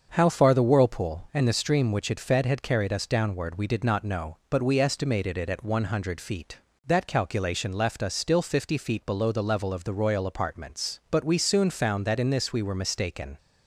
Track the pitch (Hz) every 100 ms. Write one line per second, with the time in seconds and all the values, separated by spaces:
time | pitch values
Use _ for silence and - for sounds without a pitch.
0 | _ - 170 - 135 131 120 143 127 -
1 | 85 82 - 147 123 110 - 147 120 104
2 | - 107 - 131 127 139 - 120 98 101
3 | - 117 107 90 85 85 104 113 120 101
4 | 107 92 78 - _ 135 127 135 139 -
5 | 139 107 95 90 87 92 107 110 101 107
6 | 92 82 - 92 - - _ _ 131 175
7 | - 139 92 110 92 87 101 95 113 -
8 | 98 - - 170 - 143 - 151 - 110
9 | - 101 110 110 104 107 98 92 110 98
10 | 107 104 95 - 87 87 71 - - -
11 | _ 160 147 170 - 202 196 - 113 101
12 | 101 113 127 135 - 117 101 95 95 -
13 | 90 - 69 71 _ _